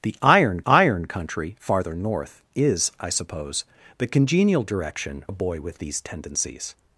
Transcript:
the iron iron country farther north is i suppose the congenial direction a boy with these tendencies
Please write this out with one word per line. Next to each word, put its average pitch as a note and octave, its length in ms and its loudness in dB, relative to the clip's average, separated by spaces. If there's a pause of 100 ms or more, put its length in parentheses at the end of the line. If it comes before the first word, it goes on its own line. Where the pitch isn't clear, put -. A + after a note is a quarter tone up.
the A2 180 -2
iron C3 440 6
iron B2+ 420 4
country E2 540 -6
farther E2+ 360 -2
north F#2 460 -4 (120)
is B2+ 460 2
i F2 100 -6
suppose D#2 540 -6 (340)
the - 80 0
congenial D#3 580 4
direction D#2 640 -6
a G#2+ 60 -8
boy F#2 280 -4
with E2 180 -10
these D2+ 220 -8
tendencies - 760 -8 (220)